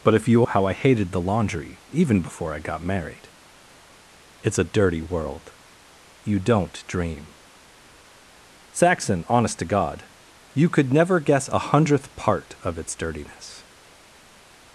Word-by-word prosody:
But 110 - +6
if 110 0 +1
you 120 0 +6
how 100 -5 +2
I 95 - +1
hated 105 -3 +2
the 95 - -2
laundry 100 +3 -3
even 135 - +3
before 80 0 -8
I 75 - -9
got 80 -1 -7
married. 90 -3 -6 1.1
It's - - -1
a - - +4
dirty 90 -6 +1
world. 80 - -7 0.7
You 105 -2 -1
don't 100 -2 0
dream. 80 -4 -6 1.4
Saxon, 165 - +2
honest 120 -2 +2
to - - -4
God, - - -2 0.5
you 165 +6 +4
could 145 -5 +2
never 170 +4 +5
guess 140 -3 +2
a - - +1
hundredth 145 -2 +2
part - - -2
of - - -5
its - - -7
dirtiness. 75 -3 -10
105 Hz, 140 wpm, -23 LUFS, 85-140 Hz, 1.4 s, But